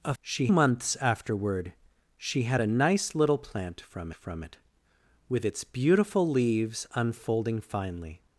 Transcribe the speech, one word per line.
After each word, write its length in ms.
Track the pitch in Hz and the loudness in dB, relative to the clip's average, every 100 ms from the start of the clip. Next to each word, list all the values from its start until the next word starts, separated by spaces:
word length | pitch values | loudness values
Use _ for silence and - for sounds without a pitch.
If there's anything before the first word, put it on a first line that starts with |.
A 120 | - 135 | -4 -6
she 260 | - - 131 | -6 -2 4
months 480 | 180 139 120 - - | 6 6 2 -2 -2
afterward 760 | 131 110 - 104 101 95 87 _ _ _ _ _ | 0 0 -2 -2 0 -2 -6 _ _ _ _ _
she 260 | - 139 | -4 -2
had 180 | 117 131 | 0 0
a 80 | 107 | 2
nice 480 | 117 147 196 - | 2 4 2 0
little 240 | 160 151 143 | 2 2 2
plant 420 | - 104 90 85 | -2 -8 -8 -10
from 300 | - 92 82 | -14 -10 -10
from 300 | 82 - 82 | -10 -8 -8
it, 160 | 80 - _ _ _ _ _ _ _ | -10 -16 _ _ _ _ _ _ _
with 160 | 123 | 0
its 200 | 104 - | 0 -4
beautiful 640 | - 123 139 190 208 202 170 | -10 -2 4 4 4 0 2
leaves 600 | 131 120 110 110 113 - | 2 2 2 -2 -6 -6
unfolding 680 | - 117 110 - 113 113 113 | -2 -2 -2 -2 -2 0 -4
finely. 600 | - 101 95 87 82 80 _ | -4 -6 -4 -6 -10 -14 _